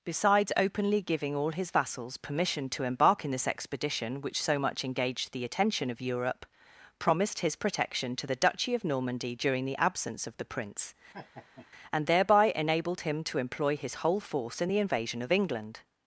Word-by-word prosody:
besides 200 +4 +4
openly 205 +1 +2
giving 155 -5 -2
all 145 +2 0
his 175 +1 -5
vassals 125 -1 -1
permission 150 -3 -2
to 135 +2 -3
embark 125 +11 +5
in 145 - -3
this 130 -1 -1
expedition, 140 -3 -3
which - - -2
so 150 -2 +2
much 140 0 -1
engaged 130 -1 -2
the 125 -2 -5
attention 195 - 0
of 120 0 -7
Europe, 125 0 -3 0.5
promised 180 +5 +2
his 165 -3 0
protection 135 -10 -1
to 145 - -5
the 130 -2 -2
duchy 245 - +2
of 235 -4 -1
Normandy 125 -5 -2
during 130 0 0
the 135 0 -4
absence - - 0
of - - -11
the - - -5
prince, - - -6 1.0
and 155 -1 0
thereby 200 +5 +7
enabled 165 +3 0
him 155 -1 -3
to - - -3
employ 145 +3 0
his 135 -3 -7
whole 175 +6 +1
force 120 - -5
in 175 - 0
the 200 +2 +2
invasion 120 - -1
of 125 - -2
England. 120 - 0
145 Hz, 180 wpm, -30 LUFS, 130-180 Hz, 1.0 s, thereby